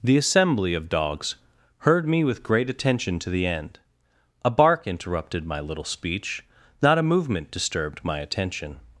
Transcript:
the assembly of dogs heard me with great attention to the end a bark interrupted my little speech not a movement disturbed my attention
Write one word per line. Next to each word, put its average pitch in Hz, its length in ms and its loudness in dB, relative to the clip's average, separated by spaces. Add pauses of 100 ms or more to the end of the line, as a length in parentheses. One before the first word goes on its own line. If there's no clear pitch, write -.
the 127 140 6
assembly 139 560 4
of 80 160 -4
dogs 76 460 -2 (440)
heard 160 280 2
me 165 160 2
with 127 200 -2
great 120 260 2
attention 123 500 -2
to - 100 -8
the 92 180 0
end 78 320 -6 (640)
a 123 80 2
bark 160 340 4
interrupted 87 600 -4
my 76 140 -6
little 76 240 -8
speech - 600 -6 (380)
not 147 160 4
a 165 60 0
movement 156 480 0
disturbed 78 520 -4
my 78 160 -2
attention 76 640 -6 (180)